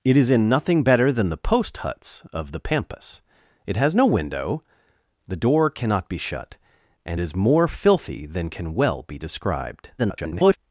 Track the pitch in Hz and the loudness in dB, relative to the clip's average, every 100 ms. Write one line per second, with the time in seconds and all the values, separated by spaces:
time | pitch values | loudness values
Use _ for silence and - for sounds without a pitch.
0 | 131 131 123 123 107 131 - 170 123 120 | 4 4 6 4 4 2 2 2 4 4
1 | 131 120 92 80 - 240 - - - - | 4 2 0 -2 0 0 0 -6 -8 -6
2 | - - - - 73 78 - 151 - - | -8 -8 -8 -10 -8 -8 -4 -4 -4 -12
3 | - - _ _ _ _ - 101 143 190 | -16 -18 _ _ _ _ -6 0 2 4
4 | 262 113 73 71 71 151 _ _ _ _ | 4 4 0 -4 -4 -6 _ _ _ _
5 | _ _ - 87 113 156 156 - 117 101 | _ _ -10 -2 2 2 2 0 -2 -2
6 | - 87 - 67 - - _ _ _ _ | -2 -8 -6 -8 -10 -20 _ _ _ _
7 | - 87 85 90 107 156 170 - 202 196 | -8 -4 -4 0 2 4 2 -2 -4 -4
8 | - 62 76 87 82 - 82 82 135 69 | -4 -12 -8 -6 -6 -6 -6 0 0 -2
9 | - 73 80 - - 73 62 - - - | -8 -10 -10 -4 -4 -4 -6 -12 -20 -2
10 | 107 - 160 85 196 - _ | -2 -2 -8 4 4 4 _